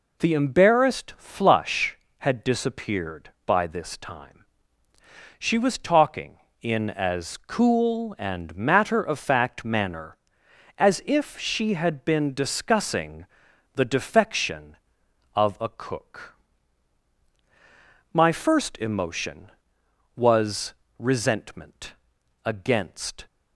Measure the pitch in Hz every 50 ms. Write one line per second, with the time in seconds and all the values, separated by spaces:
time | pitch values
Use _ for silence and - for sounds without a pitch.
0 | _ _ _ _ - 170 160 147 143 139 123 175 185 208 233 240 262 262 - -
1 | - - - _ - - - - 196 185 127 82 76 - - - - - - _
2 | _ _ _ _ - 143 127 110 _ 127 123 - - 135 - - - - 107 95
3 | 82 80 80 73 _ - _ _ _ - 98 90 87 85 78 87 80 - - -
4 | - - 90 78 71 - _ _ _ _ _ _ _ _ _ _ _ _ _ _
5 | _ _ - - - - - _ - - 233 233 226 262 - - - - 175 160
6 | 156 - - - 71 73 78 _ _ _ _ _ - 117 113 110 110 104 - 98
7 | 95 90 90 87 85 - - - _ - - - 240 240 233 233 233 233 226 226
8 | 233 220 196 - 101 98 92 87 85 82 82 92 107 139 175 202 214 - 226 226
9 | 185 - 151 127 - - 135 123 120 123 _ - - 113 113 107 101 92 85 80
10 | 78 80 - _ _ _ _ _ _ _ _ _ _ - _ - 185 202 185 -
11 | - - 277 302 277 - - - - - - - 220 214 202 151 165 175 156 135
12 | _ 160 160 151 147 143 131 147 139 - - - - - 226 208 - - - 95
13 | 78 76 78 78 85 _ _ _ _ _ _ _ _ _ _ - 131 113 139 131
14 | - - - 226 202 - - - - - 82 76 76 76 76 _ _ _ _ _
15 | _ _ _ _ _ _ _ 104 107 104 92 _ 113 110 _ - - - 95 -
16 | _ _ - - - - _ _ _ _ _ _ _ _ _ _ _ _ _ _
17 | _ _ _ _ _ _ _ _ _ _ _ _ _ _ _ _ _ _ _ _
18 | _ _ - 165 165 165 160 - - 320 320 302 - - - - 113 110 107 98
19 | 90 82 - - - 87 71 78 90 107 _ _ _ _ _ _ _ _ _ _
20 | _ _ _ 123 120 120 113 113 110 104 101 - - - - _ _ _ _ -
21 | 113 123 131 120 104 131 110 101 - - - 90 80 - _ _ - - - _
22 | _ _ _ _ _ _ _ _ _ 117 110 98 90 - 123 110 90 73 _ -
23 | - - - - - _ _ _ _ _ _